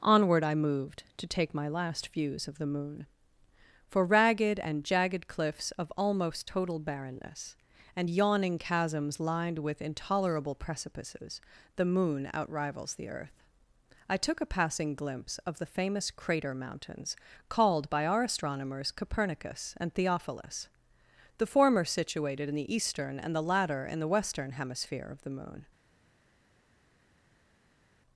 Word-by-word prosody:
Onward 195 -6 +8
I 150 0 +2
moved 145 -3 0
to - - -7
take 170 -3 0
my 150 -1 -2
last 165 0 -2
views 150 -3 -3
of 145 0 -10
the 155 - -3
Moon. 145 +1 -5 0.8
For 190 - +4
ragged 215 +1 +7
and 155 -6 -3
jagged 185 +1 +2
cliffs 155 -2 -2
of 175 -4 -6
almost 190 -4 0
total 185 -4 -2
barrenness, 135 -4 -8 0.4
and 175 -1 0
yawning 195 -1 +3
chasms 160 -4 0
lined 165 +1 -1
with 150 -1 -3
intolerable 155 -1 0
precipices, 160 -1 -9 0.4
the 185 - +3
Moon 170 -7 +2
outrivals 150 -2 -4
the - - -10
Earth. - - -11 0.6
I 190 - +2
took 315 - +1
a 310 - 0
passing 165 - 0
glimpse 135 -3 -6
of 165 -5 -4
the 175 - -4
famous 190 +4 -1
crater 155 -6 -1
mountains, 130 0 -7 0.3
called 180 -10 +4
by 150 +1 +2
our 210 +7 +4
astronomers 140 - -1
Copernicus 210 -6 -3
and 170 -2 -4
Theophilus, 185 -2 -1 0.7
the 225 - +3
former 270 -10 +7
situated 145 -3 -1
in 145 - -3
the 150 +5 -3
eastern 145 -11 0
and 160 +4 -4
the 155 - +2
latter 175 -6 +2
in 160 - -5
the 155 - -1
western 165 -8 +1
hemisphere 130 0 -5
of 140 - -14
the 135 - -7
Moon. 135 - -11
160 Hz, 140 wpm, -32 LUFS, 145-185 Hz, 0.8 s, Onward